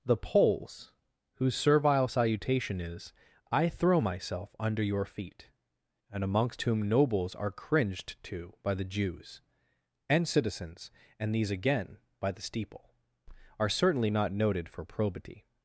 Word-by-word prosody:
The - - +3
Poles, - - +1 0.4
whose 130 -2 0
servile 145 -3 +5
salutation 115 -3 0
is," 85 0 -9 0.4
I 160 +5 +3
throw 175 0 +4
myself 90 -1 -4
under 110 0 -1
your 100 -1 0
feet," 100 -1 -12 0.6
and 100 -1 -4
amongst 110 +5 0
whom 110 -3 0
nobles 105 -6 +3
are 105 0 -4
cringed 110 -8 -1
to 85 +3 -10
by 100 0 -1
the 95 0 -4
Jews 95 -2 -5 0.7
and 160 +4 +4
citizens, 95 - -2 0.3
and 110 0 -2
these 110 -2 +1
again 125 +8 -1 0.2
by 95 - -1
the 90 - -15
steeple, 110 -3 -8 0.7
are 110 -1 +2
certainly 120 - +3
not 105 -3 +1
noted 100 -4 0
for 90 - -11
probity. 105 +3 -5
105 Hz, 140 wpm, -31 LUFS, 95-125 Hz, 0.7 s, servile